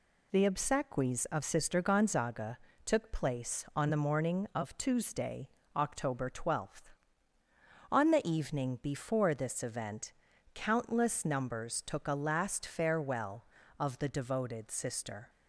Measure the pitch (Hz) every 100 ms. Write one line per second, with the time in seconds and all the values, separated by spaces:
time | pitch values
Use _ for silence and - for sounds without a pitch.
0 | _ _ _ 196 196 196 - 269 294 -
1 | 127 123 - 156 - 160 - 175 175 196
2 | 214 143 120 117 104 - - _ - 220
3 | - - 143 123 120 - - 156 147 151
4 | 147 151 165 185 208 - 147 - - 247
5 | - - 120 120 135 _ _ - 147 -
6 | 143 120 127 - 170 139 98 - - -
7 | _ _ _ _ _ _ - - - 254
8 | 311 320 165 160 143 147 131 123 143 143
9 | - 220 196 143 131 - 120 113 107 107
10 | - _ _ _ _ - - 233 - 226
11 | 233 - 160 139 127 117 117 - - 151
12 | - 143 151 160 196 - - - 160 160
13 | 139 120 104 110 - - - - 147 123
14 | 143 143 123 131 123 117 107 - 131 -
15 | - 104 127 _